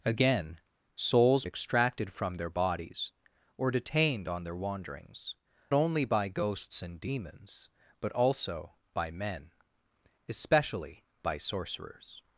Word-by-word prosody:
Again, 115 -9 +2 0.4
souls 125 +3 +6
extracted 120 -5 +1
from 95 -2 -4
their 85 -1 -5
bodies 90 -1 -2 0.5
or 130 0 +1
detained 130 - +2
on 85 0 -4
their 85 0 -7
wanderings 95 -6 -7 0.4
only 155 0 +4
by 110 -4 +1
ghosts 100 0 +1
and 85 -2 -11
demons 130 - -7 0.3
but - - -4
also 135 +3 +1 0.2
by 85 -1 -2
men, 90 -3 -7 0.8
especially - - +2 0.2
by - - -1
sorcerers. - - -3
100 Hz, 110 wpm, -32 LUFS, 85-130 Hz, 0.8 s, souls